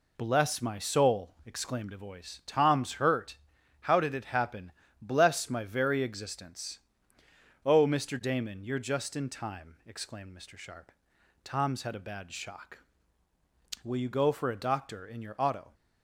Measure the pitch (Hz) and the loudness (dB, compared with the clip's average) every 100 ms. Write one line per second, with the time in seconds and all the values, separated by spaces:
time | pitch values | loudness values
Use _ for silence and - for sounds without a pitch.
0 | _ - 113 135 143 - 117 101 - 143 | _ -8 2 4 4 0 -4 -4 0 6
1 | 135 107 87 _ - - - 123 104 98 | 6 4 -4 _ -14 -10 -6 -6 -6 -10
2 | 101 92 - - - 139 151 143 120 - | -12 -14 -14 -16 -4 4 6 6 2 2
3 | 147 139 - - _ _ _ _ - 170 | 2 2 -2 -20 _ _ _ _ 2 4
4 | 156 131 - 127 120 104 90 _ _ _ | 4 -4 -2 0 0 -4 -14 _ _ _
5 | 107 127 165 147 - 120 104 117 135 139 | -2 6 6 4 -4 -4 -4 0 2 2
6 | 127 101 104 - 90 - - - _ _ | -2 -6 -12 -12 -14 -12 -12 -12 _ _
7 | _ _ _ _ _ _ 139 156 143 143 | _ _ _ _ _ _ 6 8 8 4
8 | - 127 131 131 110 95 101 135 120 135 | -2 -4 -2 -2 -2 -8 -4 -4 -2 -4
9 | - 151 135 - 113 92 82 82 110 - | -2 -6 -6 -6 -8 -8 -16 -20 -18 -14
10 | - 104 95 90 - 92 - 85 87 _ | -12 -12 -14 -16 -18 -16 -16 -16 -18 _
11 | _ _ _ _ - 135 139 127 123 110 | _ _ _ _ -6 0 0 -2 -6 -8
12 | 92 101 87 - - 95 - - _ _ | -10 -12 -10 -12 -12 -14 -18 -20 _ _
13 | _ _ _ _ _ _ _ - 117 127 | _ _ _ _ _ _ _ -14 -6 -4
14 | 127 131 143 147 135 107 127 135 - 104 | -2 2 2 4 -4 -2 0 0 -2 -14
15 | 95 117 107 107 139 110 - _ _ _ | -12 -12 -10 0 0 0 -12 _ _ _